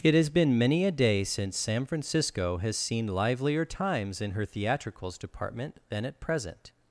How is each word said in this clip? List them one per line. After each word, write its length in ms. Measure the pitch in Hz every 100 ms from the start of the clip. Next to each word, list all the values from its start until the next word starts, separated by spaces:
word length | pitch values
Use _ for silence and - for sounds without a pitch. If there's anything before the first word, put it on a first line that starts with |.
It 120 | 160
has 140 | 156 151
been 280 | 165 156 117
many 260 | 123 160
a 80 | 196
day 320 | 147 120 101
since 320 | 98 - 98
San 300 | - - 110
Francisco 720 | 135 160 139 160 147 - 90 90
has 180 | 110
seen 300 | 104 - 113
livelier 600 | 110 92 110 123 139 151
times 540 | 160 - 190 147 98 92
in 120 | 104
her 160 | 101 104
theatricals 720 | 104 104 139 113 - 92 -
department 580 | 101 - 98 117 139 - _
than 160 | 104
at 140 | 123 -
present. 520 | - 160 95 - - _ _